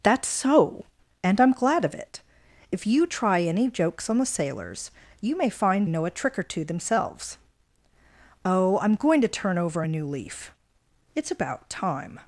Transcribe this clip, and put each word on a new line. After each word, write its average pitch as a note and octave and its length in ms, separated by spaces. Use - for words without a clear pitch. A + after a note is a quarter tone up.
"That's A#3 240
so, - 580
and F#3+ 160
I'm C4 140
glad C4+ 320
of - 80
it. - 280
If - 160
you C#4 180
try G3 360
any F3+ 280
jokes E3+ 400
on A3+ 80
the B3+ 80
sailors A2+ 680
you C4+ 140
may D4 140
find G3 380
know D#3+ 160
a F3 60
trick - 280
or F3+ 40
two - 200
themselves." - 760
"Oh, F#3 360
I'm G#3+ 140
going D4+ 260
to A3+ 160
turn F#3 200
over E3+ 260
a D#3+ 60
new D#3+ 180
leaf." C#3 480
"It's D4+ 160
about - 400
time." D3+ 460